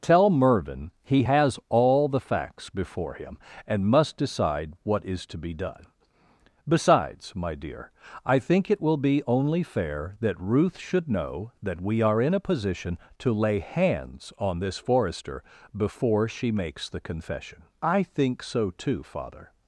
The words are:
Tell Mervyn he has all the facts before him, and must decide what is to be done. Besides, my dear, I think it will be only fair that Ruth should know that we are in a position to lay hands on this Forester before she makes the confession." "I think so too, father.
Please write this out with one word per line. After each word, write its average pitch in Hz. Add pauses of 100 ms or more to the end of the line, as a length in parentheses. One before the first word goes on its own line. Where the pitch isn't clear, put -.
Tell 190
Mervyn 87 (140)
he 135
has 135 (100)
all 127
the 135
facts -
before 87
him, - (300)
and 101
must 147
decide 80
what 104
is 92
to -
be 82
done. 80 (800)
Besides, 143
my 85
dear, 71 (340)
I 131
think 180
it 208
will 151
be 139
only 160
fair 80
that 104
Ruth 127
should 175
know 87 (100)
that 90
we 110
are 110
in 156
a 196
position 98 (220)
to 123
lay 107
hands 87
on 92
this 95
Forester 92 (320)
before 107
she 117
makes 90
the 95
confession." - (200)
"I 180
think 131
so 107
too, 87
father. - (180)